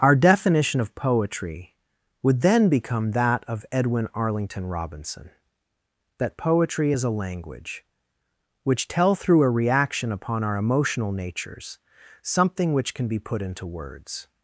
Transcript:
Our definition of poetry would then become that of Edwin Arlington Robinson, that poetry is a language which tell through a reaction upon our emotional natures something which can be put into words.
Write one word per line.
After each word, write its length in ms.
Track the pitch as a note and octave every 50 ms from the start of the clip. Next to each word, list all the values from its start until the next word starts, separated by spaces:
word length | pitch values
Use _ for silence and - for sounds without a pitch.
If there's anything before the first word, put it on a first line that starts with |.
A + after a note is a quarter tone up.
Our 140 | C3+ C#3 C#3+
definition 640 | C3 C#3 F3+ F#3+ G3 - G3 E3+ D#3 C#3 - - C3
of 140 | A2+ - _
poetry 800 | - - C3 B2 A#2 G#2 G2+ - - G2 E2+ D#2 E2 F2+ _ _ _ _ _ _ _ _ _ _ _ -
would 180 | C3 C3 B2
then 280 | B2+ F3+ A3 A#3+ A3 F#3
become 420 | D3+ B2 - - A#2+ A2+ A2 A2
that 320 | G#2+ A#2+ A#2+ A#2+ A#2+ A#2 -
of 200 | - A#2 G#2 - -
Edwin 360 | - C3 B2+ A#2+ A#2+ A#2 A2+ - -
Arlington 500 | G#2+ A2+ A2 G#2+ G#2+ G#2 G2 - - F#2
Robinson, 640 | F2+ F2+ E2+ E2 D#2+ D#2+ D2+ C#2+ - - - - E2 _ _ _ _ _ _ _ _ _ _ _ _ _ _ _ _ _
that 200 | _ C3 G#2 _
poetry 540 | - - D#3+ E3 E3+ E3+ D#3+ - - D3+ D3
is 140 | D3 B2+ B2+
a 60 | B2
language 760 | A2 G#2+ G2 F#2 F2+ F2 - C#2+ C2 A1+ - - - - _ _ _ _ _ _ _ _ _ _ _ _ _ _ _ _ _
which 240 | C3+ C3 - -
tell 260 | - - F3 F3 G3 G3+
through 280 | - - - F3 D#3+
a 80 | C#3+ B2+
reaction 640 | A#2 A#2 A#2 A#2 B2+ C#3 C#3+ C3 - - - A2+ G#2
upon 280 | F#2+ - - A2+ A2
our 140 | A2 G#2+ G#2
emotional 560 | G2+ G#2 A2+ B2+ C#3+ C#3+ - - B2+ A2 G2+
natures 680 | G2 F#2+ F2+ F2+ - - - - - - - - - _ _ _ _ _ - - - _
something 500 | _ - - F#3 F3+ F#3 _ - F3+ E3
which 220 | D3 C3+ B2 - -
can 160 | - B2 A2
be 100 | A2+ G#2+
put 220 | _ - A#2 G#2+
into 240 | G2 F#2 F2+ - G2
words. 640 | E2+ E2+ E2 D2 C2+ B1+ C#2+ - - - - - _ _ _